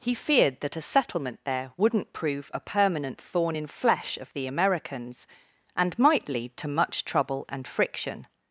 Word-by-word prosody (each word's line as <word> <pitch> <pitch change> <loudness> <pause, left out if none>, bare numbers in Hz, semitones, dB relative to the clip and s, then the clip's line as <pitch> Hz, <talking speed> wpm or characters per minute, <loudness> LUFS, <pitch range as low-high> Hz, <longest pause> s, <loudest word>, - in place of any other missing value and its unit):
He 245 0 0
feared 235 - +4
that 145 - -4
a 160 - -5
settlement 165 - 0
there 130 -1 -3
wouldn't 220 +1 +2
prove 140 -3 -4
a - - -3
permanent 175 -10 +1
thorn 170 -3 -1
in 155 -1 -4
flesh - - +1
of - - -13
the 135 -2 -3
Americans, 135 -6 -1 0.5
and 180 +4 +1
might 290 - +5
lead 120 -2 -4
to 150 - -4
much 160 +4 +1
trouble 135 -3 -1
and 135 -2 -7
friction. - - -2
150 Hz, 170 wpm, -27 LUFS, 135-185 Hz, 0.5 s, might